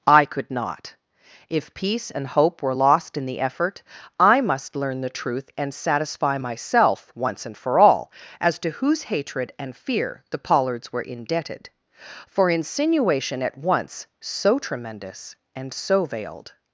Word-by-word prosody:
I 150 0 +10
could - - -7
not. - - -6 0.5
If 155 -2 -4
peace 220 +5 -3
and 135 - -6
hope 160 +5 +3
were 135 -2 -1
lost 145 +5 +4
in 140 - -4
the 130 -1 -6
effort, 170 +9 -2 0.4
I 235 +6 +8
must 150 - -2
learn 135 -2 -3
the 130 - -3
truth 130 +1 -6
and 140 -1 -4
satisfy 145 0 -1
myself, 125 -3 +1
once - - -4
and - - -11
for - - 0
all, - - +7 0.3
as 170 -2 +2
to 165 - -2
whose 300 - 0
hatred 135 -3 -4
and 130 -3 -9
fear - - -3
the - - -5
Pollards 125 -3 +1
were 125 - -4
indebted 125 +7 -6 0.6
for 190 -2 +2
insinuation 165 - +1
at 125 - -3
once 180 +6 -2
so 210 +7 +1
tremendous 110 - -9 0.2
and 130 -1 -9
so 195 +7 +1
veiled. 110 -8 -10
145 Hz, 155 wpm, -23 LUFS, 130-180 Hz, 0.6 s, I